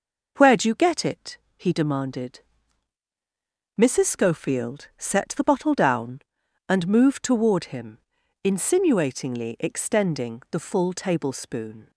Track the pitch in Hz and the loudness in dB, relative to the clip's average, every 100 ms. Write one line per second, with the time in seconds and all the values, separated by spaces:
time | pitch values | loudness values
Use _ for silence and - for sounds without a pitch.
0 | _ _ _ - 277 220 226 226 349 320 | _ _ _ 4 6 6 2 2 0 2
1 | 147 - - - _ _ 180 170 151 139 | -6 -6 -16 -20 _ _ -2 0 0 -2
2 | 135 127 127 - _ _ _ _ _ _ | -4 -8 -12 -14 _ _ _ _ _ _
3 | _ _ _ _ _ _ _ - 240 - | _ _ _ _ _ _ _ 2 2 4
4 | 381 - 190 160 - 131 117 143 - _ | 0 2 0 0 -4 -4 -4 -10 -20 _
5 | - 202 - - 294 277 311 277 151 120 | -2 -2 -2 -2 0 2 0 2 2 2
6 | 117 131 _ _ _ _ - 190 170 220 | -4 -14 _ _ _ _ -2 0 2 4
7 | 269 - - 233 226 185 - 127 113 107 | 4 2 -2 2 2 0 -2 -12 -14 -18
8 | _ _ _ _ 196 190 - 370 370 214 | _ _ _ _ -2 -2 0 2 4 2
9 | 139 - 139 120 117 113 165 - - 220 | 0 -4 -8 -6 -8 -6 -6 -6 -2 0
10 | 190 147 120 113 _ 170 - 196 180 180 | 0 -2 -6 -10 _ -8 -4 -2 -2 -4
11 | 190 170 139 - - 123 110 110 110 | -4 -2 -2 -6 -10 -10 -10 -14 -20